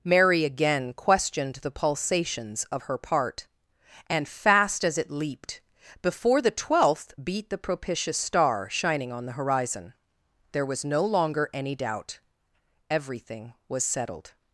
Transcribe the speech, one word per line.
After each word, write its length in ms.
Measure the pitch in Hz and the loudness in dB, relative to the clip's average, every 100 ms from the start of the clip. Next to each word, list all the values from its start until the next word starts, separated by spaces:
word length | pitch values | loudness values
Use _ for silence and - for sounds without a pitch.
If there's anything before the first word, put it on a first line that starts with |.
Mary 400 | 175 180 185 175 | 4 6 6 6
again 500 | 151 131 151 143 127 | 2 2 2 2 -2
questioned 600 | - - 190 - - 135 | -4 2 4 2 -4 -6
the 160 | 127 143 | -6 -8
pulsations 920 | - 151 143 - 180 123 - 110 107 | -2 -2 0 0 0 0 -6 -6 -8
of 180 | - 139 | -6 -6
her 160 | - 127 | -6 -8
part, 500 | - 156 123 - - _ _ _ _ - _ | 0 0 0 -6 -18 _ _ _ _ -20 _
and, 200 | 165 147 | -2 -2
fast 540 | - 220 202 202 - | 0 6 6 4 0
as 120 | 180 156 | 0 0
it 140 | - | -4
leaped, 500 | 147 156 127 - - _ _ - - | -4 -6 -6 -14 -16 _ _ -20 -4
before 380 | 180 - 233 269 | -4 0 4 4
the 100 | 247 | 4
twelfth 640 | - - 330 160 156 - - | -2 0 4 6 4 -6 -10
beat 280 | 135 196 214 | -6 -6 -4
the 100 | 190 | -6
propitious 580 | - 180 - 170 - 156 | -4 -4 -4 -4 -4 -4
star 520 | - 180 147 107 95 | 0 4 4 2 -4
shining 420 | - 180 151 123 | -2 0 0 -4
on 120 | 120 | -8
the 80 | 123 | -8
horizon: 600 | 123 139 135 127 107 87 _ _ _ _ _ _ | -4 0 0 0 -6 -12 _ _ _ _ _ _
there 120 | 143 | -4
was 200 | 139 131 | -2 -4
no 200 | 143 147 | 0 0
longer 440 | 202 202 160 151 147 | 2 2 2 0 -2
any 220 | 139 139 | -4 -6
doubt; 440 | 139 120 107 - - _ _ _ _ _ _ _ | -4 -4 -4 -10 -18 _ _ _ _ _ _ _
everything 600 | 156 135 120 _ 110 117 - _ | -4 -4 -10 _ -14 -12 -18 _
was 140 | 131 | -4
settled. 500 | - 135 113 82 - _ _ | -2 -4 -4 -8 -14 _ _